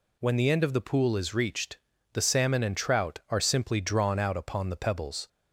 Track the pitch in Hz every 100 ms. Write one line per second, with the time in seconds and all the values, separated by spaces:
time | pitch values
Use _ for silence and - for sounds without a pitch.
0 | _ _ 120 120 127 160 156 131 - 139
1 | 127 107 87 113 117 - - - _ _
2 | _ - - 131 131 131 110 95 - 123
3 | 87 - _ 107 - 135 117 110 90 107
4 | 101 98 101 90 - 104 95 90 113 87
5 | 76 - - _ _